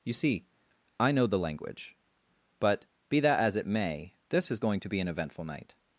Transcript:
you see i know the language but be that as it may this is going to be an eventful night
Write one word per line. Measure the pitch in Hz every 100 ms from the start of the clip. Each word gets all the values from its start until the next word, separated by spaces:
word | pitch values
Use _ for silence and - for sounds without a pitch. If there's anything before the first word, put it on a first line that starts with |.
you | -
see | 117 156 95 _ _ _ _ _ -
i | 123
know | 143 120
the | 95
language | 82 76 - - - _ _ _ _ _ _ _
but | 104 101 - _ _
be | 147
that | 147 135
as | 110
it | 101 -
may | 107 92 76 87 _ _
this | 175 -
is | 110
going | 113 98
to | 95
be | 98
an | 90
eventful | 85 78 -
night | 80 73 - _ _